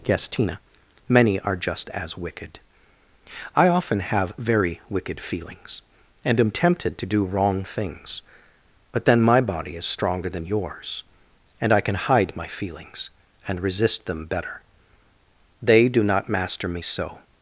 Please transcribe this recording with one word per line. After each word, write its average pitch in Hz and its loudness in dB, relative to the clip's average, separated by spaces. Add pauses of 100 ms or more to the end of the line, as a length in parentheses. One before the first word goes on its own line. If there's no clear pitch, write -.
'Yes, - 0
Tina, - -2 (480)
many 117 6
are 98 -2
just - -6
as 87 -8
wicked. - -12 (960)
I 165 6
often 175 2
have 95 -2
very 107 0
wicked 92 -4
feelings, - -10 (420)
and 120 2
am 110 4
tempted 175 0
to - -6
do 98 2
wrong 95 0
things; - -8 (680)
but 113 -4
then 117 6
my 120 6
body 85 -4
is 82 -8
stronger 90 -2
than 82 -6
yours, 95 -6 (560)
and 113 2
I 104 6
can 104 -2
hide 104 2
my 85 -8
feelings - -10 (360)
and 92 -4
resist 98 0
them 80 -6
better. 85 -8 (1000)
They 117 6
do 120 2
not 101 0
master 92 -2
me 87 -4
so. - -6 (220)